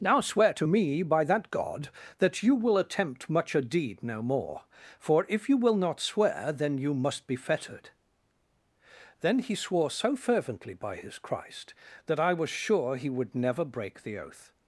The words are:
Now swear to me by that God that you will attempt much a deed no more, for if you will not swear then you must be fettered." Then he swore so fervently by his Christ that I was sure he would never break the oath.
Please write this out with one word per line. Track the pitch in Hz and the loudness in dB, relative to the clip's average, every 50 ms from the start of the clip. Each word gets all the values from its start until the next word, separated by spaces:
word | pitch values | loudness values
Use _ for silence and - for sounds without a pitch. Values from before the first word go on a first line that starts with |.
| - | 4
Now | - 226 277 | 4 2 2
swear | - - - 202 220 196 147 | 2 0 4 4 4 4 4
to | - 156 | 2 2
me | 156 180 233 196 143 139 160 185 | 4 4 4 4 2 0 0 2
by | 143 160 156 156 | 2 2 2 4
that | 143 185 226 214 _ | 4 2 0 0 _
God | - - - - - - 143 - _ - - - - _ | -4 -4 -4 -4 -6 -8 -10 -12 _ -20 -20 -20 0 _
that | 185 180 180 - | 2 2 2 2
you | 202 233 277 | 4 4 4
will | 240 220 247 208 | 4 4 4 4
attempt | 190 170 - - - 196 151 127 - - - | 4 2 0 0 0 0 0 -2 -10 -6 0
much | 156 170 165 - - | 0 0 0 2 0
a | 151 | 0
deed | 127 117 127 175 151 113 98 - | 0 2 -2 -2 -2 -2 -6 -8
no | - 120 113 107 | -8 -6 -6 -4
more, | 113 120 139 131 85 71 76 - - _ _ - - - - | -2 0 0 0 -2 -4 -10 -12 -14 _ _ -20 -20 -20 -20
for | _ - - 156 160 190 | _ 0 4 4 4 4
if | - 202 220 - - | 2 -2 -2 2 2
you | 277 | 2
will | 254 240 233 220 | 4 4 4 4
not | 202 185 170 147 - | 4 2 0 -2 -4
swear | - - - 208 208 165 - 73 104 147 156 | -6 -4 0 2 2 2 2 -2 -4 -6 -2
then | 131 147 147 143 | -2 -2 -2 -2
you | 135 135 147 147 | -2 -2 -2 0
must | 131 127 143 - - _ | 0 0 -2 -2 -4 _
be | - 131 | -6 -6
fettered." | 123 - - 156 - - - - - - - _ _ _ _ _ _ _ _ _ _ _ _ _ _ _ _ _ _ _ - - - - - _ _ | -6 -2 -2 -2 -2 -4 -14 -16 -18 -18 -20 _ _ _ _ _ _ _ _ _ _ _ _ _ _ _ _ _ _ _ -20 -20 -20 -20 -20 _ _
Then | - 165 233 262 | 0 2 2 2
he | 247 - 208 | 0 -2 -4
swore | - - - 190 170 156 135 | -6 -4 -2 0 0 0 0
so | - - - 240 285 | -2 -2 -2 -2 -2
fervently | 254 - - 240 208 143 - 113 - - 120 95 | 0 0 0 0 0 0 -4 -8 -8 -10 -14 -12
by | - - 104 95 | -10 -10 -10 -10
his | 87 - 104 - - | -10 -12 -14 -16 -16
Christ | - - 131 95 - - - - - - - _ - - - - _ | -8 -6 -6 -6 -6 -12 -16 -18 -18 -18 -20 _ -20 -20 -20 -16 _
that | - 160 147 | -4 0 2
I | 160 180 180 | 2 2 2
was | 165 160 135 | 0 -2 -4
sure | - - - - 214 185 127 123 135 | -4 -8 0 2 2 2 2 0 -4
he | 127 131 143 | -4 -4 -4
would | 127 127 123 101 - | -2 -2 -4 -4 -2
never | 123 123 127 120 165 170 | 0 0 0 0 0 -4
break | 139 120 123 107 - _ - - | -4 -4 -8 -8 -8 _ -12 -12
the | 113 104 | -10 -10
oath. | 95 76 69 - - - - _ _ _ | -10 -12 -12 -16 -20 -20 -20 _ _ _